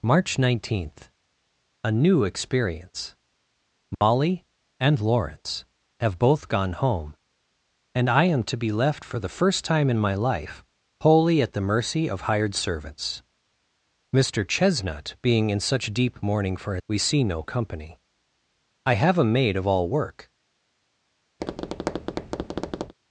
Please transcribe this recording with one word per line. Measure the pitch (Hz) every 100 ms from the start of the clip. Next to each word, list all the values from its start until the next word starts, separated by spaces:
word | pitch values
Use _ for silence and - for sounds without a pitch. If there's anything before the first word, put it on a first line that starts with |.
March | 113 156 185 -
nineteenth. | 127 120 - 107 78 - - _ _ _ _ _ _ _
A | 110
new | 110 165 180
experience: | 98 - - 127 107 82 87 - - _ _ _ _ _ _ _ _
Molly | - 107 123 156 180 _ _ _ _
and | 131 147
Lawrence | 107 120 78 73 - - - _ _ _
have | 113 87
both | 123 147 -
gone | 104 95
home, | 87 135 92 78 - _ _ _ _ _ _ _
and | 127 123
I | 123
am | 180 143
to | 107 120
be | 113
left | 107 139 147
for | - 95
the | 90
first | - 185 190
time | - 160 139
in | 117
my | 104
life | 98 123 92 76 - _ _ _ _
wholly | 156 160 165 160
at | 117
the | 107 98
mercy | 110 - 160 160
of | 95 -
hired | 107 107
servants. | 95 - 82 76 - - - _ _ _ _ _ _ _ _ _
Mister | 131 135 -
Chesnut, | 101 - 196 143 92 87 - -
being | 123 117 107
in | 104
such | - 127 110
deep | 107 123 -
mourning | 101 104 95
for | 92 - 92 -
we | 104
see | - 151
no | 113 82
company. | 80 123 113 80 78 - _ _ _ _ _ _ _ _ 135
I |
have | 110 160 175
a |
maid | 117 120 123
of | 95 95
all | 95 87
work. | 143 87 - - _ _ _ _ _ _ _ _ _ _ _ - - - - - - - - - - - - - - - - _